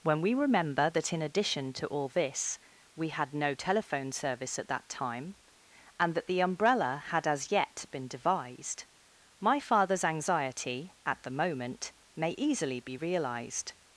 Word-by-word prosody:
When 155 -1 +3
we 200 +6 +4
remember 170 - +4
that 165 +1 0
in 165 - -1
addition 150 -5 0
to 135 - -4
all 140 -1 -2
this 125 - 0 0.4
we 160 0 -2
had 150 -2 -2
no 145 -1 +1
telephone 150 -4 0
service 130 -2 -2
at - - -6
that - - -3
time, 125 +11 -5 0.6
and 170 -1 +3
that - - -1
the 185 0 +1
umbrella 185 - +4
had 165 -2 +1
as 145 0 0
yet 205 - +1
been 135 -4 -7
devised, 135 -1 -2 0.5
my 280 - +5
father's 195 -8 +4
anxiety 140 0 0
at - - -1
the - - -7
moment 130 -3 -2 0.2
may 160 +1 0
easily 240 - 0
be 130 +1 -9
realized. 155 -6 -2
155 Hz, 155 wpm, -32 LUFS, 135-185 Hz, 0.6 s, my